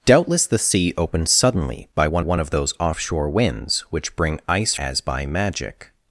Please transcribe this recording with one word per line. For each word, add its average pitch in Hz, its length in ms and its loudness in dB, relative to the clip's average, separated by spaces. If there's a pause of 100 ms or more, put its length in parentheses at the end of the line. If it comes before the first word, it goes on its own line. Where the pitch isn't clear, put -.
Doubtless 170 440 4
the 113 100 0
sea 90 400 0
opened 82 320 0
suddenly 92 640 2
by 76 140 2
one 80 200 0
one 85 200 0
of 78 120 -2
those 71 280 -2
offshore 80 520 -2
winds 80 580 -2
which - 260 -6
bring 78 320 -2
ice 98 320 0
as 67 220 -4
by 67 260 -4
magic. 80 640 -6 (200)